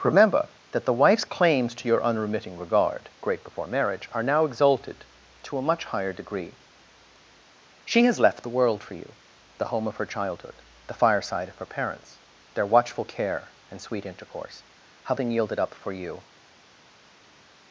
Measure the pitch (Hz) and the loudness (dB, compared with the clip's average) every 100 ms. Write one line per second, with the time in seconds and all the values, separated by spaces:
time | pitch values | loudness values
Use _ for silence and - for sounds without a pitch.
0 | 143 165 214 - - - - 120 131 120 | 4 6 6 4 -2 -10 -6 -2 0 4
1 | 151 226 - - 175 139 120 - 120 113 | 4 4 -2 0 2 4 0 -2 2 2
2 | 120 113 107 107 101 87 87 107 87 - | 2 0 -2 -4 -6 -10 0 2 2 -2
3 | - - 104 90 - - 80 127 113 95 | -12 -6 -2 -2 -4 -8 -4 -2 -2 -4
4 | - 113 120 151 156 120 143 135 - - | -6 -4 0 2 0 4 4 4 -2 -14
5 | - - - - - 139 139 165 - 110 | -18 -20 -20 -20 -8 -4 -2 -2 -4 -4
6 | 98 92 - 101 85 - - - _ _ | -4 -6 -8 -8 -8 -14 -20 -20 _ _
7 | - _ - - _ _ _ - - 233 | -20 _ -20 -20 _ _ _ -20 0 4
8 | 240 147 107 - 123 123 123 107 - 87 | 4 6 4 4 -4 2 2 2 -6 -14
9 | - - - - _ - - 117 110 - | -14 -20 -20 -20 _ -8 -4 -2 -4 -4
10 | 104 117 101 87 60 - - - - - | -6 -4 -4 -6 -12 -18 -20 -20 -16 2
11 | 117 104 - 92 92 - 92 - 117 - | 4 4 0 -6 -6 -10 -10 -6 -6 -6
12 | - - - _ _ - 101 117 120 - | -16 -20 -20 _ _ -2 4 4 4 -6
13 | 107 - 101 82 - - - 95 - 107 | -8 -4 -4 -4 -8 -20 -16 -16 -8 -6
14 | 98 92 - - - - - - - - | -6 -14 -14 -12 -12 -16 -20 -20 -20 -18
15 | - 127 120 113 104 101 92 - 104 95 | -6 -2 0 0 0 -2 -2 -4 -8 -6
16 | 90 90 - - - _ _ _ - _ | -8 -10 -16 -20 -20 _ _ _ -20 _
17 | - _ - - - - - | -20 _ -20 -20 -20 -20 -20